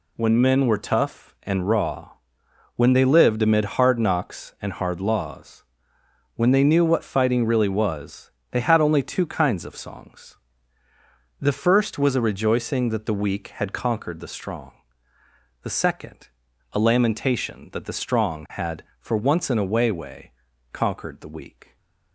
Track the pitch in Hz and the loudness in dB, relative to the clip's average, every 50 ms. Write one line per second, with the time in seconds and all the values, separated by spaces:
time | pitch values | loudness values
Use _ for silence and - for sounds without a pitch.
0 | _ _ _ - 113 113 113 117 123 131 131 139 135 120 110 101 - - 113 110 | _ _ _ -2 2 2 4 4 4 4 4 4 2 2 0 0 0 -2 0 0
1 | 139 - - - - - _ _ _ 101 98 95 90 95 110 107 87 80 71 80 | 0 -2 -4 -18 -20 -20 _ _ _ -2 -2 -2 0 0 0 0 0 -2 -4 -6
2 | 87 - - _ _ _ _ _ _ _ _ _ _ _ _ - 120 123 127 131 | -12 -18 -20 _ _ _ _ _ _ _ _ _ _ _ _ 2 2 4 4 4
3 | 131 127 143 165 151 117 107 110 110 110 107 107 104 104 - - 127 131 123 117 | 4 6 6 6 6 6 4 2 2 2 2 2 0 -2 0 2 2 2 4 2
4 | 113 101 90 87 - - - - - - _ _ - 101 90 - 95 90 90 85 | 0 0 0 -2 -4 -8 -14 -18 -18 -20 _ _ -8 -8 -4 -4 -4 -4 -2 -2
5 | 95 107 113 98 82 78 69 80 78 - - - _ _ _ _ _ _ _ _ | -2 -2 -2 -2 -2 -6 -10 -14 -18 -20 -20 -20 _ _ _ _ _ _ _ _
6 | _ _ _ _ _ _ _ - 117 123 131 135 139 147 156 170 170 160 165 - | _ _ _ _ _ _ _ 0 2 4 4 4 4 4 4 4 4 2 2 0
7 | - - - 131 127 127 127 123 117 110 117 110 107 101 95 101 107 95 80 73 | -2 -2 0 0 2 2 2 2 2 2 2 2 2 2 2 0 0 0 -2 -4
8 | 73 78 - - - _ _ _ _ _ - 123 113 - 165 160 151 151 156 147 | -10 -14 -16 -20 -20 _ _ _ _ _ -4 -2 2 4 4 4 6 4 2 2
9 | 135 - - - 180 160 - - 156 139 107 85 85 - - - - - - - | 0 0 -2 -2 -2 -2 0 0 0 0 0 -2 -6 -10 -14 -12 -14 -14 -14 -14
10 | - - - - - - _ _ _ _ _ _ _ _ _ _ _ _ _ _ | -16 -20 -20 -20 -20 -20 _ _ _ _ _ _ _ _ _ _ _ _ _ _
11 | _ _ _ _ _ _ _ _ 135 139 131 - - 180 185 208 202 - - - | _ _ _ _ _ _ _ _ -2 -2 -2 0 2 2 2 2 2 -2 -2 0
12 | 143 143 127 131 117 110 101 95 107 107 113 123 - - 139 127 123 117 110 107 | 0 2 2 2 0 0 -2 0 0 2 2 0 0 -2 -2 -2 0 0 -2 -2
13 | - - 107 101 104 101 98 98 - - - - 104 95 - - - 123 117 104 | -2 -4 -2 -2 0 -2 -2 -4 -6 -14 -6 -6 -6 -4 -4 -4 -2 -2 -2 -2
14 | - 90 85 80 82 - - - - 101 87 76 67 67 _ _ _ _ _ _ | -6 -10 -10 -10 -10 -12 -12 -10 -8 -8 -8 -10 -12 -16 _ _ _ _ _ _
15 | _ _ _ _ _ _ _ _ _ _ _ _ _ 117 - - - 180 165 _ | _ _ _ _ _ _ _ _ _ _ _ _ _ -8 -6 -2 -2 -2 -2 _
16 | - - - _ - _ _ _ _ _ _ _ _ _ - 107 110 113 117 123 | -14 -16 -16 _ -20 _ _ _ _ _ _ _ _ _ -2 2 2 4 4 4
17 | 120 117 107 - - 135 127 113 - - - - 73 90 - 90 - - 95 - | 2 2 0 0 -2 -2 -2 -2 -4 -10 -12 -16 -18 -10 -10 -8 -8 -6 -8 -8
18 | - - 127 117 110 92 80 78 78 - - - 90 82 82 78 - _ _ _ | -4 -2 0 0 0 0 -2 -8 -12 -12 -8 -6 -4 -4 -6 -8 -12 _ _ _
19 | _ - 117 107 107 135 156 175 - - 123 110 101 92 107 117 123 117 95 82 | _ -4 -4 0 0 0 0 0 -2 -2 -2 -2 0 0 0 0 0 0 -2 -4
20 | 76 65 67 69 - - _ _ _ _ _ _ _ _ - - 117 104 98 - | -8 -12 -14 -18 -20 -20 _ _ _ _ _ _ _ _ -6 -4 -4 -4 -2 -6
21 | - 80 71 73 - 78 78 80 69 - _ _ - _ _ _ _ _ _ _ | -10 -12 -12 -12 -16 -12 -12 -12 -12 -14 _ _ -20 _ _ _ _ _ _ _
22 | _ _ | _ _